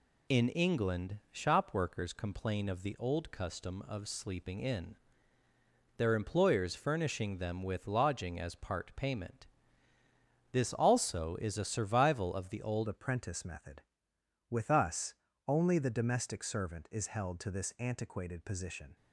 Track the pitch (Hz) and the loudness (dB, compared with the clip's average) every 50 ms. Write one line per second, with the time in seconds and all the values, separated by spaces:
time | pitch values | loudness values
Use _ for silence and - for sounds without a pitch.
0 | _ _ _ _ _ _ 135 123 117 123 - 165 170 185 180 123 104 92 90 87 | _ _ _ _ _ _ 4 6 6 4 4 2 2 4 4 2 2 2 2 0
1 | 90 92 101 107 _ _ - - - 147 156 190 196 - - 101 90 85 - - | -2 -4 -6 -10 _ _ -12 -2 2 4 4 4 4 2 0 0 0 0 0 -4
2 | 90 87 - - - 104 92 - - 113 107 104 101 98 92 90 95 101 - - | -6 -6 -4 -4 -6 -6 -6 -2 -2 0 0 0 0 -2 -4 -2 -4 -6 -6 -4
3 | 113 127 143 165 160 - - - 95 85 - - - 92 90 98 - - 104 104 | -2 0 0 -2 -2 -6 -6 -6 -6 -6 -6 -6 -6 -6 -6 -6 -8 -6 -8 -6
4 | 101 - - - - 107 95 90 - 92 92 104 120 131 127 92 82 90 98 _ | -6 -6 -8 -6 -4 -4 -4 -4 -4 -6 -6 -4 -2 -2 -2 -2 -4 -8 -12 _
5 | _ _ _ _ _ _ _ _ _ _ _ _ _ _ _ _ _ _ _ - | _ _ _ _ _ _ _ _ _ _ _ _ _ _ _ _ _ _ _ 0
6 | 120 113 110 110 101 - - 165 190 190 143 98 90 87 - - - 143 151 165 | 2 4 4 2 0 0 4 6 6 6 6 4 2 0 -4 -4 -2 -2 0 0
7 | 165 139 - - 113 101 98 87 90 87 87 92 92 95 92 90 - 101 101 113 | 0 -2 0 -2 -2 -2 -2 -2 -2 -2 -2 -2 -2 -2 -4 -4 -4 -2 2 2
8 | 135 151 139 - 98 87 87 87 87 85 - - - - 98 87 - - - - | 4 2 2 0 -4 -6 -4 -4 -6 -6 -8 -10 -6 -4 -4 -4 -4 -8 -6 -4
9 | 139 139 131 107 82 - - - - - _ _ _ _ _ _ _ _ _ _ | -2 -2 -2 -4 -6 -10 -12 -18 -20 -20 _ _ _ _ _ _ _ _ _ _
10 | _ _ _ _ _ _ _ _ _ _ - 127 120 - - - 156 190 240 240 | _ _ _ _ _ _ _ _ _ _ 0 0 0 0 0 4 6 6 6 6
11 | - - - 87 80 80 90 - - 107 98 107 98 - - 127 110 98 117 123 | 4 0 -2 -2 -2 -2 -2 -2 -2 -2 -2 -2 -4 -2 -2 -2 0 2 4 6
12 | 135 156 156 120 95 90 - 95 92 92 - 104 - 110 107 110 113 107 95 _ | 6 6 4 2 0 -2 -2 -4 -6 -6 -8 -6 -4 -2 0 0 0 -2 -4 _
13 | - - 127 120 - - 87 - - 90 78 - _ - 73 - _ _ _ _ | -2 -2 -2 -2 -2 -6 -8 -8 -8 -8 -10 -10 _ -16 -18 -18 _ _ _ _
14 | _ _ _ _ _ _ _ _ _ _ 120 117 110 - 151 151 104 87 - - | _ _ _ _ _ _ _ _ _ _ -2 -2 2 4 4 4 4 2 -2 -6
15 | - - - _ _ _ _ _ _ - 139 160 175 180 180 165 131 131 110 123 | -8 -8 -10 _ _ _ _ _ _ 0 2 4 4 4 4 4 2 2 2 2
16 | 113 120 123 120 - - 110 - - - - 110 95 82 85 82 73 - - 110 | 2 2 0 0 -2 -4 -6 -6 -6 -4 -2 -2 -2 -2 -4 -8 -10 -6 -4 -4
17 | 101 - - 110 95 90 90 87 - 107 90 98 90 - - - 123 123 120 - | -4 -4 -4 -4 -4 -4 -4 -4 -4 -4 -2 -2 -4 -4 -6 -4 -4 -4 -2 -4
18 | 117 - - 101 90 85 87 82 - - 101 90 92 85 - - 76 69 71 _ | -6 -6 -4 -6 -4 -4 -6 -8 -6 -6 -4 -4 -4 -6 -8 -10 -12 -16 -20 _
19 | _ _ | _ _